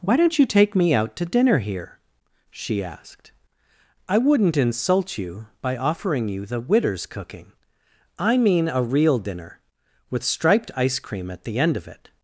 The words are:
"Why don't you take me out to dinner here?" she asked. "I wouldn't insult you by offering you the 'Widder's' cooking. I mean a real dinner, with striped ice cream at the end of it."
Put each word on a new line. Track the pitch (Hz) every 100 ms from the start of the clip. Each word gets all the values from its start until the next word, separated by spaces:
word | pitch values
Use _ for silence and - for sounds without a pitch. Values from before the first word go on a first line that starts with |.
"Why | 170 269
don't | 339 -
you | 277
take | 202 208
me | 185 175
out | 120 110 -
to | 175
dinner | 240 254 156
here?" | 101 92 87 - _ _ _ _ _
she | - - 104
asked. | 92 80 - - - _ _ _ _ _ _ _ -
"I | 202
wouldn't | 262 294 190 151
insult | 120 117 - 185 185 -
you | 90 95 110 _
by | 127 123
offering | 135 170 196 139 110
you | 98 101
the | 120
'Widder's' | 127 220 147 92 -
cooking. | 104 90 90 92 _ _ _ _ _ _ -
I | 190 254
mean | 226 175 165
a | 127
real | 117 139 156 127
dinner, | 98 87 85 - _ _ _ _ _
with | 127
striped | - - 160 220 -
ice | - 131 127
cream | - 98 90
at | 90
the | - 110
end | 165 113
of | 85
it." | - - _